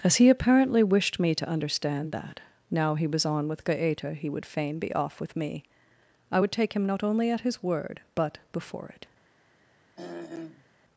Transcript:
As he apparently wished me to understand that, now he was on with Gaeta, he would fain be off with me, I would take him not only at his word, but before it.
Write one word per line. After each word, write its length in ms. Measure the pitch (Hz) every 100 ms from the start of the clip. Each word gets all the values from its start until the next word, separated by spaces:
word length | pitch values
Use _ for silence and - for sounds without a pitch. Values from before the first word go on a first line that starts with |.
As 120 | 180
he 140 | - 247
apparently 520 | 254 233 262 262 226
wished 380 | 208 196 - -
me 160 | 170
to 140 | 156 -
understand 600 | 160 147 - 147 143 156
that, 300 | - - - - _ _
now 240 | 165 156
he 100 | 156
was 200 | 160 156
on 220 | 156 151 147
with 160 | 156
Gaeta, 520 | - 156 165 151 143
he 160 | 151 151
would 160 | 143 -
fain 320 | - 147 156
be 120 | -
off 260 | - 151 -
with 160 | -
me, 280 | 165 151 151 _ _ _ _ _ _ _
I 80 | 190
would 160 | 202
take 200 | - 214
him 120 | 208
not 180 | 196 196
only 260 | 208 220 233
at 120 | 233
his 200 | 247 -
word, 380 | 180 160 - - _
but 220 | - 156 - _
before 400 | 165 - - -
it. 140 | - - _ _ _ _ _ _ _ _ - 175 - 170 165 160 - _ _ _